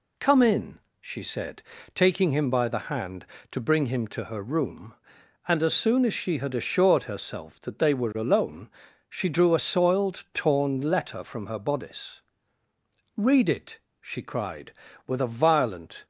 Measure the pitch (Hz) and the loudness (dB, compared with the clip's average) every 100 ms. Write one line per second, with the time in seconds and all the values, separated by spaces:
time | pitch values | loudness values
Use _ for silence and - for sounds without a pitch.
0 | _ _ - 277 240 160 80 76 _ _ | _ _ 4 6 6 4 -2 -14 _ _
1 | - - 95 - 82 - - - - - | -12 -10 -6 -6 -6 -10 -20 -20 -16 2
2 | 185 - 180 139 143 123 120 110 - 139 | 2 4 2 2 2 0 0 -2 -4 -6
3 | 92 92 - - - 131 117 156 131 127 | -4 -10 -14 -20 -10 -6 0 0 0 -2
4 | 110 - 98 110 101 160 110 80 107 - | -4 -6 -8 -8 -4 -2 -2 -6 -18 -20
5 | _ - _ _ - 165 160 - 220 254 | _ -20 _ _ -2 0 2 0 2 2
6 | 247 - - 151 135 123 - - 185 151 | 2 -2 -4 -2 -2 -4 -2 4 6 4
7 | - 101 - 90 80 - - 107 156 135 | 0 -8 -8 -10 -12 -12 -12 0 2 2
8 | 117 110 117 214 110 78 107 - - _ | 0 -2 2 2 0 -8 -16 -20 -20 _
9 | _ - 180 151 175 160 - 180 175 190 | _ -4 -2 2 4 4 2 2 4 2
10 | 196 180 - - 156 139 143 135 147 175 | 0 -4 -12 -2 2 2 2 0 0 -2
11 | - 95 92 117 98 110 104 143 - - | -2 -12 -10 -10 -6 -4 -2 -4 -6 -14
12 | - - _ _ _ _ _ _ _ _ | -14 -16 _ _ _ _ _ _ _ _
13 | _ - 214 277 175 110 - - _ _ | _ 0 4 4 4 0 -4 -20 _ _
14 | - - - 127 101 78 71 _ - - | -10 -10 -6 -4 -4 -8 -16 _ -20 -20
15 | - 127 123 117 160 156 120 90 82 - | -6 -2 -2 2 4 4 2 -4 -12 -18